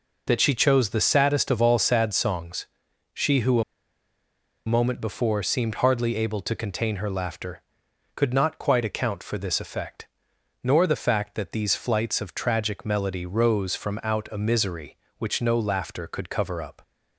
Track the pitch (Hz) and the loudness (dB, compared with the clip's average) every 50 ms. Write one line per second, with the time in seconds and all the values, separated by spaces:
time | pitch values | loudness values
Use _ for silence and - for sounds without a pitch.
0 | _ _ _ _ _ - 123 - - - 131 - - 143 135 135 120 - - 110 | _ _ _ _ _ 0 2 2 2 0 2 2 4 6 6 4 4 2 0 0
1 | - - - 143 139 143 143 139 - - 120 104 117 120 120 113 - - 131 113 | 2 4 4 4 4 4 2 0 0 0 2 4 4 4 4 4 4 2 4 2
2 | 113 107 98 - - 110 92 85 82 85 87 - - _ _ _ _ _ _ _ | 2 2 0 0 0 0 -2 -2 -6 -8 -10 -10 -10 _ _ _ _ _ _ _
3 | _ _ _ - - - 143 131 107 127 123 117 110 _ _ _ _ _ _ _ | _ _ _ -4 0 2 2 2 2 2 2 2 0 _ _ _ _ _ _ _
4 | _ _ _ _ _ _ _ _ _ _ _ _ _ 110 113 117 120 123 123 123 | _ _ _ _ _ _ _ _ _ _ _ _ _ 2 2 2 2 2 0 -2
5 | 117 107 - - 123 113 107 104 95 - - 127 117 110 104 - - 131 131 117 | -4 -6 -2 0 0 0 0 0 0 -2 -2 0 -2 -2 0 2 2 2 4 2
6 | 117 120 110 110 110 110 107 104 - - 110 - - 104 - - 117 110 107 90 | 0 -2 0 0 -2 -2 -2 -4 -4 -4 -4 -4 -4 -6 -4 -2 -2 -2 -2 -2
7 | 104 104 95 95 92 87 - - - 92 87 - _ _ _ _ _ _ _ _ | -4 -4 -2 -2 -4 -4 -6 -8 -10 -10 -10 -12 _ _ _ _ _ _ _ _
8 | _ _ _ - 143 127 123 135 143 156 - _ - - 131 123 117 107 - - | _ _ _ -2 0 2 2 0 0 0 -2 _ 0 2 2 2 2 -2 -2 -2
9 | 131 117 101 90 - - - 101 95 92 - - 107 - - 104 85 - _ - | -2 -2 -2 -4 -6 -6 -6 -4 -2 -2 -2 -4 -4 -6 -6 -6 -6 -6 _ -18
10 | - _ _ _ _ _ _ _ _ _ _ _ - 123 135 160 180 170 143 - | -20 _ _ _ _ _ _ _ _ _ _ _ 0 2 4 4 4 2 0 0
11 | - - 113 104 104 - _ - 101 - - 110 107 101 - - - - 113 110 | 0 0 0 0 -2 -4 _ -6 -6 -4 -2 -2 0 0 -2 -2 0 0 0 0
12 | 113 110 - - 107 92 _ - - 127 113 113 107 - 101 - - 104 107 104 | 0 0 -2 -4 -4 -4 _ -4 -2 0 0 0 -2 -4 -6 -4 -2 -2 0 0
13 | 98 98 90 90 87 87 95 110 120 120 110 104 95 90 - - - 104 101 110 | 0 -2 -4 -4 -6 -4 0 2 2 4 2 2 0 -2 -4 -4 -4 -4 -4 -2
14 | - 110 110 107 104 - 107 101 104 110 120 110 - 98 87 82 76 73 - _ | -2 -2 -2 -2 -2 -6 -6 -2 0 0 2 2 0 -2 -4 -6 -10 -14 -18 _
15 | _ _ _ _ 120 107 - - 123 120 117 117 107 104 98 95 92 - - - | _ _ _ _ -6 -4 -2 0 0 2 2 2 2 0 0 -2 -2 -4 -8 -10
16 | 85 - - - 92 - - - 101 87 90 85 78 73 - - _ _ _ _ | -8 -6 -6 -8 -8 -4 -2 -2 -2 -2 -2 -6 -6 -8 -12 -20 _ _ _ _
17 | _ _ _ | _ _ _